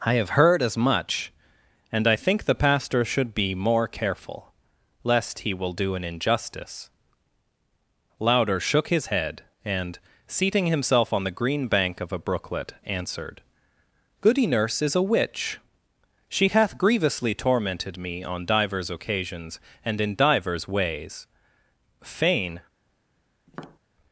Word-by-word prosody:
"I 115 +2 +2
have 110 -6 0
heard 165 +1 +6
as 115 -2 -1
much, 125 +2 +1 0.6
and 110 +1 +1
I 110 - +7
think 190 - 0
the - - +3
pastor 135 -4 +2
should 120 -2 -2
be 100 -3 +1
more 115 +5 +1
careful, - - -6 0.5
lest 120 -1 +1
he 105 - -2
will 90 -1 -5
do 95 +1 -2
an 90 - -6
injustice." 85 -1 -3 1.3
Louder 115 -4 +3
shook 150 - +1
his 170 -3 0
head - - -3 0.2
and, 90 -4 -4 0.3
seating 195 -1 +1
himself 135 -8 +2
on 95 - 0
the 95 -2 -4
green 135 +2 -1
bank 95 -5 +1
of - - -7
a - - -3
brooklet, - - -5
answered: 90 -3 -6 0.8
"Goody 245 +4 +5
Nurse 115 -3 +1
is 150 +1 0
a 180 - +4
witch. 205 +5 0 0.7
She 195 0 +3
hath 220 0 +3
grievously 155 - +2
tormented 95 -8 -1
me 90 0 -7
on 90 -1 -6
divers 95 -4 +1
occasions 90 -2 -5 0.2
and 110 -2 -3
in 105 -1 -1
divers 105 - +2
ways. 95 -4 -4 0.7
Fain 85 -1 0
110 Hz, 130 wpm, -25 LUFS, 95-140 Hz, 1.3 s, I